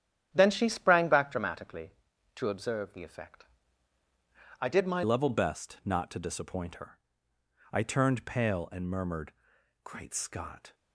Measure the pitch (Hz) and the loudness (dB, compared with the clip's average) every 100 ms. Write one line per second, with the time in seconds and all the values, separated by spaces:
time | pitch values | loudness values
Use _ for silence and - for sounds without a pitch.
0 | _ _ _ 147 196 196 233 - - 175 | _ _ _ 6 6 6 -2 2 6 6
1 | 165 147 139 123 98 80 101 85 80 _ | 8 4 4 -4 -4 -6 -12 -12 -14 _
2 | _ _ _ - 113 98 120 110 101 92 | _ _ _ -6 -4 -4 -4 -4 -6 -10
3 | 80 - 78 - - _ _ _ _ _ | -14 -14 -18 -20 -20 _ _ _ _ _
4 | _ _ _ _ - - 127 175 185 180 | _ _ _ _ -20 -8 0 0 2 -2
5 | 110 120 143 117 85 - - - - 90 | 2 2 2 2 0 -2 -14 -10 -2 -2
6 | - 90 82 - 82 92 85 - - - | -2 -8 -8 -8 -8 -6 -8 -10 -16 -18
7 | _ _ _ _ _ _ - - 110 135 | _ _ _ _ _ _ -6 -4 -2 2
8 | 131 123 - 127 113 92 82 92 90 95 | 2 2 -2 0 0 0 -4 -6 -4 -2
9 | 90 80 76 _ _ _ _ _ - - | -2 -4 -6 _ _ _ _ _ -16 -14
10 | 127 - - 95 80 73 - _ _ | -10 -8 -8 -8 -10 -14 -20 _ _